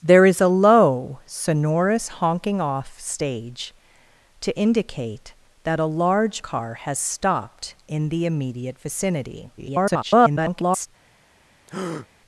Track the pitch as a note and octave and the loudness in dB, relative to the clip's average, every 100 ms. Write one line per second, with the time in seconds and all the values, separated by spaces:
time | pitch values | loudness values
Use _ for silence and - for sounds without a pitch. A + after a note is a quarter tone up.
0 | E3 F3+ F#3+ F3+ F#3 F#3 G#3 A3+ E3+ B2+ | 8 8 8 6 2 6 6 8 6 2
1 | C3 C3+ - - - D3+ D3+ D#3+ F#3+ A3+ | -6 -14 -14 -8 -2 0 0 0 0 0
2 | - - E3 F3 G#3 G3 D3+ C3+ - - | -4 -4 -2 -2 -4 -2 -2 -4 -8 -14
3 | - - D3 A#2+ A#2 A#2+ - _ _ _ | -12 -6 -4 -4 -10 -14 -16 _ _ _
4 | _ _ _ _ - - G#3 A#3 F#3 - | _ _ _ _ -8 0 0 0 -2 -8
5 | A#2 G#2 - - _ _ D#3+ D#3+ D#3+ D#3 | -10 -10 -16 -20 _ _ -4 -2 -2 0
6 | F3 G3 A3 - - C3 A2+ A#2 - C#3 | 0 2 0 -4 -8 -8 -8 -10 -8 -6
7 | - - G3 D#3 G#2 _ - - - D3+ | -6 -4 -2 -2 -6 _ -18 -18 -8 -6
8 | D3+ E3 E3+ D#3 C3 B2 B2+ C3 D3+ - | -4 -2 -2 -4 -6 -8 -12 -12 -12 -6
9 | F#3+ D#3+ A#2 - - - - C#3+ G3 D#3+ | -4 -4 -6 -14 -18 -16 -6 -2 0 0
10 | - A3+ A#3 D3 E3 F3+ F3 F#3 - _ | 4 6 6 2 -2 -2 -2 -2 -6 _
11 | _ _ _ _ _ _ _ F#3+ F3+ D#3 | _ _ _ _ _ _ _ -10 -8 -10
12 | A2+ _ | -14 _